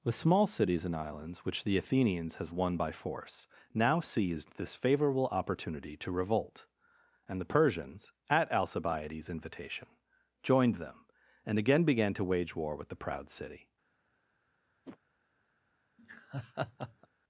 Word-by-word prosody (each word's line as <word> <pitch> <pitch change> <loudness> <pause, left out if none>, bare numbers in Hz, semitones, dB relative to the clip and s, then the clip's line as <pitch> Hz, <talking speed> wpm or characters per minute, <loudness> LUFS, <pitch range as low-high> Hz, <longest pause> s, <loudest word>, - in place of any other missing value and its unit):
The 120 - +1
small 185 - +5
cities 90 - +2
and 85 -2 -2
islands 80 +2 -8
which - - -2
the 100 -2 +2
Athenians 95 -7 +1
has 80 - -7
won 90 0 0
by 80 -2 0
force 80 - -8 0.3
now 120 +9 +4
seized 90 - -1
this - - -4
favorable 135 0 +3
opportunity 75 - -4
to 90 - -6
revolt; 90 +5 -1 0.6
and 95 -1 -5
the 85 - -8
Persians, 125 - +2 0.2
at - - +5
Alcibiades' 80 -1 -1
invitation, 80 -3 -8 0.5
joined 130 -3 +5
them, - - -12 0.4
and 105 -1 +1
again 140 +9 +6
began 115 -11 +4
to 100 - -3
wage 90 -3 0
war 75 -2 -3
with 75 - -11
the - - -10
proud - - -7
city. - - -8
90 Hz, 130 wpm, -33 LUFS, 80-125 Hz, 0.6 s, again